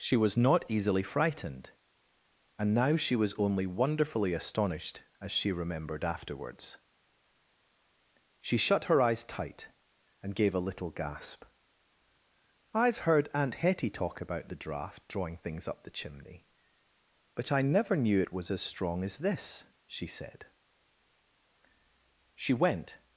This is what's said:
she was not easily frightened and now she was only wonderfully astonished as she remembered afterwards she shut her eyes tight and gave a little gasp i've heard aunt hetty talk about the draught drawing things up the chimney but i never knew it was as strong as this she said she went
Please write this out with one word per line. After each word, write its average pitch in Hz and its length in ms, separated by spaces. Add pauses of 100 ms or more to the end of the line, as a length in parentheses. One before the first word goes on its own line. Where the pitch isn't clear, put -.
she - 140
was 107 180
not 131 320
easily 101 360
frightened 117 680 (840)
and 104 160
now 127 220
she 151 200
was 107 200
only 98 320
wonderfully 117 680
astonished 85 720 (180)
as 98 100
she - 200
remembered 80 520
afterwards 71 720 (1600)
she - 180
shut - 280
her 160 140
eyes 117 240
tight - 440 (560)
and 98 100
gave 98 220
a 90 120
little 92 220
gasp - 560 (1300)
i've 226 320
heard 156 300
aunt 139 260
hetty 170 300
talk - 300
about 85 280
the 87 60
draught 76 520
drawing 85 300
things 85 320
up - 140
the - 80
chimney 73 560 (920)
but - 160
i 139 80
never 170 340
knew 107 280
it 90 120
was 90 200
as 95 100
strong 90 420
as 101 140
this - 460 (240)
she - 180
said - 400 (1900)
she - 180
went 120 460 (160)